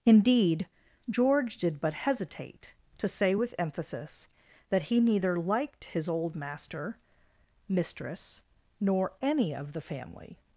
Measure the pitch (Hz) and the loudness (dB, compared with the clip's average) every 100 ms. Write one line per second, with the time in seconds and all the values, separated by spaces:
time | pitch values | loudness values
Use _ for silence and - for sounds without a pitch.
0 | - 220 220 247 185 160 - _ _ _ | 10 8 8 4 4 2 -4 _ _ _
1 | - 233 254 285 240 - 175 151 156 151 | -6 0 4 2 0 -2 -2 0 -4 -2
2 | - 240 180 - - - - _ _ - | -2 -2 -4 -10 -14 -16 -20 _ _ -6
3 | 196 - 190 202 240 - 170 - 160 127 | -4 0 0 2 -2 -2 -4 -4 -8 -8
4 | 151 - - _ _ - _ 190 151 233 | -10 -16 -20 _ _ -20 _ -2 2 4
5 | 233 208 185 175 170 220 294 _ - 175 | 4 4 2 0 0 -2 -2 _ -6 -4
6 | 156 165 165 147 143 143 - - 160 - | -2 -2 -4 -6 -10 -10 -10 -8 -8 -10
7 | _ _ _ _ _ _ - 185 165 - | _ _ _ _ _ _ -2 -2 -2 -6
8 | 135 170 - - _ _ _ _ 196 190 | -8 -10 -12 -16 _ _ _ _ 0 0
9 | 190 - 269 311 180 139 147 147 - 135 | -2 -2 -2 0 0 -4 -8 -10 -8 -10
10 | 123 - - - _ | -10 -14 -16 -18 _